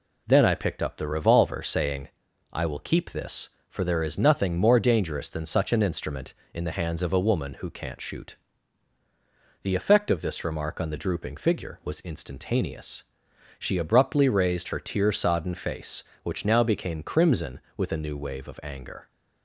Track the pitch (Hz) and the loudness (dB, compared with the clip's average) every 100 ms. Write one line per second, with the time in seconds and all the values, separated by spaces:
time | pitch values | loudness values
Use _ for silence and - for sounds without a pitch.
0 | _ _ - 143 110 87 90 - 73 - | _ _ 4 6 6 4 -2 -2 -4 -2
1 | 76 78 90 123 95 - - 87 73 69 | -4 2 6 6 4 0 -2 0 0 -2
2 | 69 _ _ _ _ - 85 71 - 170 | -8 _ _ _ _ -4 -2 -4 0 0
3 | - 76 - - - _ _ - 87 85 | 0 -8 -6 -8 -8 _ _ -4 0 0
4 | 80 87 131 147 92 85 107 120 120 113 | 0 2 2 4 0 4 4 6 4 2
5 | 85 73 - 82 80 104 - 113 101 80 | 2 -4 -6 -6 0 0 2 2 2 0
6 | - 69 67 _ _ 85 85 85 85 82 | -4 -6 -10 _ _ -6 -4 -2 -2 -2
7 | 87 92 101 90 71 71 90 - 69 - | 0 2 2 0 -2 -8 -10 -8 -10 -10
8 | - - - - _ _ _ _ _ _ | -10 -10 -12 -20 _ _ _ _ _ _
9 | _ _ _ _ _ _ 98 92 - 202 | _ _ _ _ _ _ -2 -2 4 4
10 | 208 90 85 - 85 78 76 - 85 76 | 4 -2 0 -4 -4 -4 -4 -4 -6 -2
11 | 95 87 76 71 165 170 - - - - | -2 -2 -4 -2 0 0 -6 -10 -8 -6
12 | 87 76 - 67 - 123 85 62 - - | -8 -8 -8 -10 -4 -2 -2 -6 -10 -10
13 | _ _ _ _ - _ - 92 80 113 | _ _ _ _ -20 _ -2 -2 4 4
14 | 139 147 139 101 92 87 - 78 - 104 | 4 2 4 4 2 0 -2 -6 -4 0
15 | 104 - 92 85 87 87 - 71 - - | 0 2 2 2 0 -4 -4 -6 -6 -8
16 | - _ 85 - 104 117 113 101 90 80 | -10 _ -6 -4 2 2 2 0 -2 -6
17 | - 160 175 113 71 62 _ - 92 80 | -2 2 4 2 -2 -8 _ -4 -2 -2
18 | 76 73 69 67 67 - 76 69 64 - | -4 -4 -6 -6 -10 -10 -10 -10 -10 -14
19 | - _ _ _ | -18 _ _ _